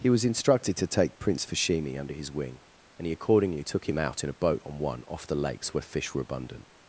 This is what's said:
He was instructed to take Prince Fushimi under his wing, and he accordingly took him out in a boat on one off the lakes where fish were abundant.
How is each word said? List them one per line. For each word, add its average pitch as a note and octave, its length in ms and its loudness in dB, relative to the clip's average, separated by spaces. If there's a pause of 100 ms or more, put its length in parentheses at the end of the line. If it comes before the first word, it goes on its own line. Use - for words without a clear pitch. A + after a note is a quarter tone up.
He B2+ 80 4
was A#2+ 160 4
instructed A#2+ 520 2
to F#2 100 0
take F2 320 2
Prince - 260 0
Fushimi D#2 500 0
under C#2 200 -8
his C#2+ 160 -10
wing, C2+ 300 -8 (360)
and E2+ 80 -8
he E2 80 -2
accordingly F#2 500 4
took - 240 -4
him D2 120 -2
out D2+ 260 -2
in C#2+ 60 -2
a C2+ 40 -6
boat E2 300 2
on C#2+ 140 -10
one C2 260 -4
off - 220 -10
the D2+ 100 -2
lakes C#2+ 380 -4
where D2 80 -2
fish - 320 -6
were C2+ 80 -2
abundant. A#1+ 460 -10 (200)